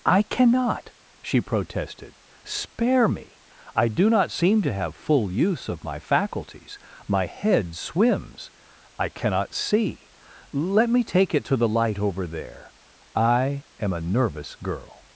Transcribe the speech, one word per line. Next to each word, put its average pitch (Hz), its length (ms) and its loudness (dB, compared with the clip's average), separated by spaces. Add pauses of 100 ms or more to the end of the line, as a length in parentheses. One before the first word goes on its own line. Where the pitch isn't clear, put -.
"I 180 180 4
cannot," 247 680 2 (300)
she - 200 2
protested. - 720 -4 (280)
"Spare 240 640 0
me! - 340 -4 (340)
I 233 120 4
do 208 220 2
not 196 220 2
seem 208 320 2
to 139 100 -2
have 90 220 -4
full 117 360 0
use 151 380 0
of 85 140 -6
my 76 160 -6
faculties. - 760 -4 (300)
My 95 180 0
head 98 500 0
swims 131 760 -2 (480)
I 92 100 0
cannot 98 440 -2
see - 560 -2 (440)
let 196 360 2
me 240 140 2
take 190 300 0
it 143 120 -2
to 139 100 0
the 117 140 2
light 110 280 0
over 95 300 -2
there 69 460 -10 (420)
I 127 480 2 (160)
am 98 140 0
a 85 80 -4
nervous 87 560 -2
girl." - 480 -8 (100)